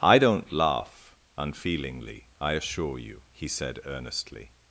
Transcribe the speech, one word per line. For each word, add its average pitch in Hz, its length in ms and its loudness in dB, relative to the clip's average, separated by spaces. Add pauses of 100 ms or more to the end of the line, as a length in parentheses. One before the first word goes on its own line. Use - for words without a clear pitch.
"I 98 140 10
don't 120 340 4
laugh 73 640 0 (220)
unfeelingly, 67 880 -6 (140)
I 76 140 -2
assure 76 440 -4
you," 53 240 -14 (100)
he - 160 -10
said - 380 -6
earnestly. - 640 -10 (200)